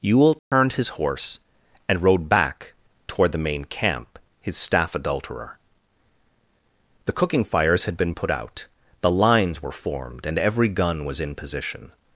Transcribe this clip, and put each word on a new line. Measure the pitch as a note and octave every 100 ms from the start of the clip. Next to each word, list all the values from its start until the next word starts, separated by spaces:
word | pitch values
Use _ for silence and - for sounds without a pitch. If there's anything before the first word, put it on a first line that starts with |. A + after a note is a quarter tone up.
Ewell | G2+ A#2+ D3+
turned | D#3 _ C3 C3
his | - B2
horse | - D2 C2+ - - _ _ _ _ -
and | F#2
rode | F#2+ F#2 D#2+
back | G#2 C#2+ - - _ _ _ -
toward | - F2
the | D#2+
main | D#2 D2
camp, | C#2+ - G#2+ C2 A#1 - _ _
his | - -
staff | - F2+ E2
adulterer. | D2+ C#2 C#2+ - B1 A#1 - _ _ _ _ _ _ _ _ _ _ _ _ _ _
The | -
cooking | - F3+ D3
fires | G#2+ E2+ D#2 F2
had | - E2+
been | F2
put | E2 -
out, | C#2 A1+ - - _ _ _
the | F2+
lines | F2+ A2 A2+ F#2 D#2+
were | C#2
formed | - - C#2+ B1 B1
and | - D#2+
every | G2 A#2 A#2
gun | F#2+ F2 D#2+
was | C#2+ C2+
in | D2
position. | C#2+ D2 D2 - - - _ _